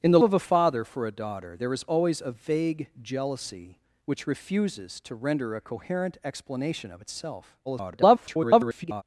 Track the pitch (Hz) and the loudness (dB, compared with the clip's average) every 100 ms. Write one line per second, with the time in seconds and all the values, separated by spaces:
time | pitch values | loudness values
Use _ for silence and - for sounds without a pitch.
0 | 170 170 220 196 - 175 170 123 110 139 | 8 6 6 4 2 2 4 0 -8 -6
1 | 113 101 107 98 87 87 123 131 - 165 | -8 -6 -8 -8 -12 -8 -6 -6 -2 0
2 | 170 156 135 113 - 156 165 156 139 - | 2 -2 -6 -10 -4 -2 -2 -4 -10 -14
3 | 113 131 139 135 - 92 90 90 _ _ | -10 -6 -6 -6 -10 -14 -18 -20 _ _
4 | - 139 - 135 - 196 202 - 92 - | -6 -4 -4 -6 -2 -2 -2 -4 -16 -18
5 | - 113 135 151 117 110 - 113 - 180 | -16 -6 -2 -2 -4 -8 -8 -12 -6 -4
6 | 185 - 139 - - 127 143 - 104 87 | -4 -6 -12 -12 -10 -6 -4 -6 -10 -16
7 | 101 - 160 101 - _ 131 131 92 - | -16 -12 -12 -12 -18 _ -10 -8 -8 6
8 | 190 240 - 160 226 226 240 - 170 104 | 8 8 4 -2 6 6 6 -4 -8 -8